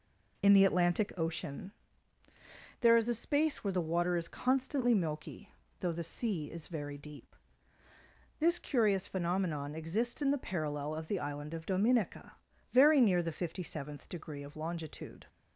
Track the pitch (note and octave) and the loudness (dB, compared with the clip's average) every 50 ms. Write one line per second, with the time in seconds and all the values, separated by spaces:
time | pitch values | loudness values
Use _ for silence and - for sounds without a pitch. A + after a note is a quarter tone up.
0 | _ _ _ _ _ _ _ _ - G3+ G3+ G3 F#3+ - - F3+ F3 F3 E3+ - | _ _ _ _ _ _ _ _ 6 8 8 8 8 6 4 4 2 2 2 2
1 | G#3 - - - E3 E3 - - - D3 C#3+ C#3 E3+ G3 _ _ _ _ _ _ | -2 -2 0 -2 -2 -2 -2 -4 -6 -6 -6 -8 -8 -10 _ _ _ _ _ _
2 | _ _ _ _ _ _ _ _ - - - - - - - _ - A#3 A#3 A#3 | _ _ _ _ _ _ _ _ -20 -20 -20 -20 -20 -20 -12 _ 4 4 4 4
3 | G#3+ A3+ A#3+ - - - D4 D4 D#4 D#4 - - - G3 F3 F3+ E3 D#3 E3 E3+ | 2 0 -2 -4 -2 0 2 2 2 2 -2 -2 -4 -2 0 0 0 0 0 0
4 | E3+ F3+ F3 F3 E3 - - - - B3 C4+ C4+ - - - C#4 - B3 A#3 G3 | 2 2 0 -2 -2 -4 -12 -2 0 2 2 2 0 -2 -4 -2 2 2 2 2
5 | E3+ D#3 D3+ - - D#3 B2 F#2 G3 - - _ _ _ _ _ - F3 E3 E3 | 2 0 -4 -4 -8 -10 -10 -10 -14 -18 -20 _ _ _ _ _ -4 -2 -2 -2
6 | E3 - - - A#3+ A3+ G3+ D#3+ D3+ - - E3 - - E3 D3 D3 C#3+ C#3+ D3 | -4 -6 -6 -4 -2 -2 -2 -2 -4 -6 -8 -10 -8 -6 -6 -6 -6 -6 -8 -10
7 | - D3+ D3+ C#3 - _ - _ _ _ _ _ _ _ _ _ _ - - - | -10 -12 -12 -12 -14 _ -20 _ _ _ _ _ _ _ _ _ _ -20 -20 -20
8 | - - _ _ - _ _ _ D4+ E4+ E4+ - - - - B3 A3 G#3 G3 F#3+ | -20 -20 _ _ -20 _ _ _ 2 2 2 0 -6 0 2 2 4 4 2 0
9 | - - - F#3 F3 E3+ F3+ G3 F#3+ F3 D#3 C#3+ C#3+ D3 D3 D#3+ D#3 D#3+ E3 G#3+ | -2 -4 -4 -2 0 0 0 0 0 0 -2 -2 -4 -4 -6 -6 -6 -2 0 0
10 | B3 B3 - - D4 C#4 C#4+ C4+ - - F#3+ E3 D#3 D3 D3 D3 C#3+ D3+ D#3 D#3 | 0 0 -2 -2 0 0 0 0 -2 -4 -2 -2 -2 -2 -2 -2 -4 -4 -4 -4
11 | D#3+ - G#3+ F3+ - D3 C#3+ D3 D3 D3+ D#3+ E3 D#3+ - F#3 F#3 G3+ A#3+ B3+ A#3+ | -4 -4 -4 -2 -2 -4 -4 -6 -6 -6 -8 -8 -4 -2 0 2 2 4 4 2
12 | F#3+ - - D3+ - - - _ _ _ _ _ _ _ - A#3+ C#4+ D4+ D#4 C#4+ | 2 0 -8 -16 -16 -16 -20 _ _ _ _ _ _ _ 4 6 6 6 6 6
13 | B3 G3+ F3+ F3 E3 E3 D3+ - F3+ D#3+ - - C#3+ - - D#3 C#3 D3 D3 C#3+ | 4 4 4 2 0 -2 -2 -2 -4 -4 -4 -6 -8 -6 -6 -6 -6 -8 -10 -12
14 | - - - - - - D3 C#3+ C#3+ C#3+ - D#3 D#3 E3 F3 E3 D#3+ D3 - - | -8 -8 -8 -8 -6 -8 -8 -8 -8 -10 -8 -8 -6 -6 -4 -6 -6 -8 -8 -10
15 | D#3+ A2+ - - - - _ _ _ _ _ | -10 -10 -10 -14 -18 -20 _ _ _ _ _